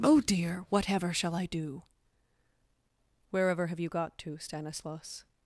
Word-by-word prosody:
Oh 295 +1 +10
dear! 180 -6 +1
Whatever 195 -3 +2
shall 170 0 +1
I 180 +1 0
do? 160 -3 -5 1.5
Wherever 185 -2 +3
have 175 0 -6
you 170 - -1
got 165 0 -3
to, 155 -2 -8
Stanislaus?" 155 0 -8
170 Hz, 130 wpm, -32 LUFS, 160-185 Hz, 1.5 s, Oh